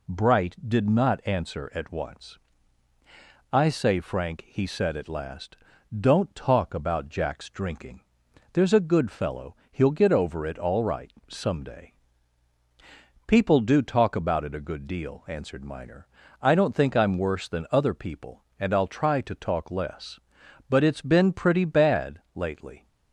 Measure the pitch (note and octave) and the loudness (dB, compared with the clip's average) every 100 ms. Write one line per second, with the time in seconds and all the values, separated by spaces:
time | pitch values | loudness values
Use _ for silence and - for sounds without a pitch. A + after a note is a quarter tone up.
0 | - F2+ A2+ A#2 F2+ - A2+ A#2 G#2 A2+ | -10 0 2 4 0 -8 -2 0 4 4
1 | C3 G#2 - F#2+ E2 D#2+ C#2+ E2+ D#2+ E2 | 2 0 -2 -4 -4 -8 -8 -8 -8 -8
2 | C2+ - - - _ _ _ _ _ _ | -10 -12 -20 -20 _ _ _ _ _ _
3 | _ - - _ _ C3 D#3 - A#2+ F#2 | _ -20 -20 _ _ 2 2 2 0 0
4 | - G2 E2+ E2 _ - F#2 - F2+ D2+ | -2 -4 -4 -6 _ -6 -6 -2 -4 -4
5 | C#2+ D#2 C#2 C2+ - - _ _ _ G#2+ | -8 -8 -8 -14 -18 -20 _ _ _ 0
6 | B2+ E3 G3 - - B2+ F#2+ E2+ D#2+ E2 | 4 4 2 -6 2 2 2 -4 -2 -4
7 | C#2+ - D#2 C#2 - - F#2+ D2+ B1+ B1 | -4 -4 -4 -4 -14 -8 -8 -8 -14 -20
8 | _ _ _ _ _ - F3+ G#3+ D#3+ E3+ | _ _ _ _ _ 0 4 4 4 2
9 | A#2+ - E2 C2 C2 _ _ - C3+ D3 | 2 -4 -6 -6 -14 _ _ 2 2 4
10 | G3+ C#3+ F2 E2 D#2 D#2+ F2 G2+ A2 C2+ | 4 4 2 -2 -6 -4 0 0 0 -4
11 | C2 - _ - A2 E2 C#2 - - _ | -8 -20 _ -6 -4 -4 -8 -16 -20 _
12 | _ _ _ _ _ _ _ _ - - | _ _ _ _ _ _ _ _ -20 -20
13 | _ _ - A3+ A3 D3 G#2+ D3 A#2+ B2 | _ _ 4 4 6 4 6 2 2 2
14 | A2+ G2 E2+ D#2+ D2 D2+ D2 D#2 C#2 F2+ | 2 0 -2 -2 -4 -10 -8 -10 -6 -8
15 | D2 C2+ - D#2 C#2 C#2+ C#2 C2+ B1+ - | -8 -12 -12 -10 -10 -14 -12 -14 -14 -18
16 | - _ - _ C3 E3+ F3+ - C#3 B2 | -20 _ -20 _ 2 4 2 2 2 2
17 | G#2+ F2+ F#2+ F#2+ - E2+ D#2+ C3+ C#3+ E2+ | 2 2 0 -2 -4 -8 0 0 0 -4
18 | F#2 D2 B1 - _ _ G2 G2 F#2+ - | -8 -10 -14 -18 _ _ 0 0 0 -2
19 | D3+ C#3 - G2 - E2+ - F#2 D#2+ - | -2 -2 -4 -8 -4 -4 -4 -6 -6 -8
20 | - - _ _ - - _ C3 D3+ C#3+ | -20 -20 _ _ -20 -20 _ 2 2 0
21 | C3+ E3 F#3+ F3+ F3+ F3 F3+ D3+ D3+ G2+ | 2 4 4 2 0 2 2 4 4 2
22 | C2+ D2+ _ F#2+ E2+ D2 C2 - _ _ | -2 -14 _ -8 -6 -6 -14 -18 _ _
23 | _ | _